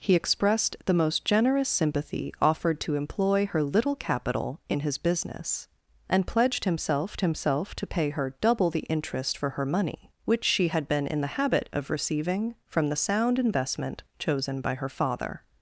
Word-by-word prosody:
He 190 - +5
expressed 205 +5 +2
the 185 - +3
most 160 -2 +2
generous 260 +6 +4
sympathy 150 -2 -1
offered 160 0 +3
to 150 - -1
employ 195 +7 +1
her 175 -6 0
little 220 - +2
capital 125 - -3
in - - 0
his 145 -1 -1
business 170 +3 -2 0.4
and 190 0 +3
pledged 245 +4 +2
himself 165 -1 -1
himself 160 -2 0
to - - -5
pay 160 -5 -1
her 140 -3 -3
double 225 -5 +4
the 160 -1 -1
interest 150 -4 -2
for 140 - -1
her 140 +1 -3
money, 170 +4 -2
which 230 +1 +1
she 185 -5 +4
had 160 -3 -1
been 145 -1 +1
in 150 +1 -2
the 140 - -4
habit 280 0 +1
of 145 -1 -4
receiving 180 +9 -1
from 155 -3 0
the 150 - -2
sound 225 - +2
investment 130 - -1 0.2
chosen 135 -2 -1
by 130 - -1
her 135 0 -4
father." 135 - -3
160 Hz, 175 wpm, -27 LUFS, 145-200 Hz, 0.4 s, He